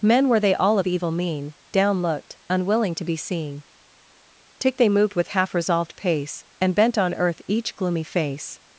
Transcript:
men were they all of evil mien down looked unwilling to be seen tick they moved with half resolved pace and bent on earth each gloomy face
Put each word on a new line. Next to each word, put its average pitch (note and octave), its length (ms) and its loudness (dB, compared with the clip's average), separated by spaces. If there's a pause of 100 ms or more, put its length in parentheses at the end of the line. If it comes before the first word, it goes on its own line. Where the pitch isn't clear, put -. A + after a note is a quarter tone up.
men B3 280 4
were A#3 100 4
they G3 160 2
all G#3 240 2
of F#3 100 0
evil F3 240 -2
mien D#3+ 420 -4 (180)
down F#3+ 300 2
looked D#3+ 460 -4
unwilling F#3 480 0
to - 80 -8
be D#3+ 120 -2
seen D3+ 480 -8 (960)
tick B3+ 180 0
they A3 120 4
moved G3+ 260 2
with F3 120 0
half F#3+ 260 -2
resolved E3+ 420 -2
pace D3+ 500 -4 (140)
and F#3 160 2
bent A3 220 2
on F3+ 160 0
earth F3 340 -2
each A3 280 -4
gloomy F3 280 -2
face D3 560 -6 (180)